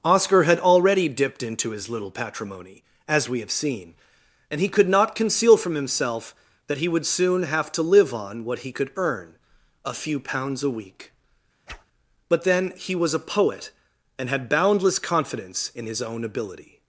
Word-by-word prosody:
Oscar 190 +2 +5
had 170 +1 +4
already 180 0 +5
dipped 135 -2 -3
into 115 0 -3
his 105 -2 -8
little 115 -4 -8
patrimony, 95 -4 -11 0.2
as 150 -5 +2
we 125 -1 -3
have 105 - -8
seen, 110 - -3 0.6
and 150 - -6
he 195 - +2
could 200 0 +3
not 200 +3 +4
conceal 225 0 +6
from 175 -3 -4
himself 130 -5 -2 0.3
that 145 -2 -5
he 170 - -1
would 165 -3 -1
soon 180 0 +3
have 155 -1 -2
to 165 - 0
live 195 -2 +6
on 115 0 -9
what 125 +2 -6
he 130 - -10
could 135 +2 -4
earn 90 - -4 0.5
a - - -5
few 150 -2 -4
pounds 135 +1 -5
a 140 - 0
week. 110 -5 -13 1.2
But 170 0 +1
then 185 0 +1
he 185 -1 -5
was 170 -2 0
a 160 - -1
poet - - -2 0.5
and 130 -1 -6
had 135 -3 -3
boundless 190 +4 +3
confidence 140 - -3
in 120 - -10
his 110 0 -4
own 115 +1 -7
ability. 110 -3 -9
145 Hz, 180 wpm, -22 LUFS, 115-180 Hz, 1.2 s, conceal